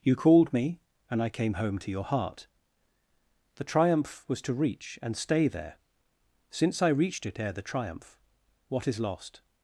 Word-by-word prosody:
You 130 -1 +5
called 165 +3 +8
me, 140 +7 -1 0.3
and 115 -2 0
I 115 - 0
came 110 -1 -2
home 105 -2 -3
to 95 +3 -8
your 95 0 -4
heart. - - -4 1.1
The - - -7
triumph 160 -2 +2
was 130 - -3
to 130 - -2
reach 150 +4 -3
and 115 -2 -5
stay 160 +2 +2
there; - - -9 0.7
since 165 +4 0
I 175 - +6
reached 165 +4 +1
it - - -8
ere 105 -2 -3
the - - -9
triumph, - - -7 0.5
what 130 0 -3
is 125 -5 -1
lost? 100 -6 -6
130 Hz, 175 wpm, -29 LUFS, 110-160 Hz, 1.1 s, called